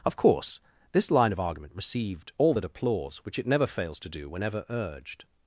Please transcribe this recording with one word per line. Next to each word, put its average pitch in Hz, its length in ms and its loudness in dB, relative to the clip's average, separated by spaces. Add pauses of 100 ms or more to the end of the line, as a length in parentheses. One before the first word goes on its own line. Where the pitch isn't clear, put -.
Of 139 100 2
course, - 440 4 (320)
this - 200 2
line 120 200 6
of 95 100 -2
argument 78 360 -4
received 98 600 -4
all 156 160 4
that 107 120 0
applause 90 540 -4
which - 200 -8
it - 80 -6
never 135 200 2
fails 85 340 -6
to - 100 -10
do 73 200 -10
whenever 101 400 -4
urged. 87 560 -8 (200)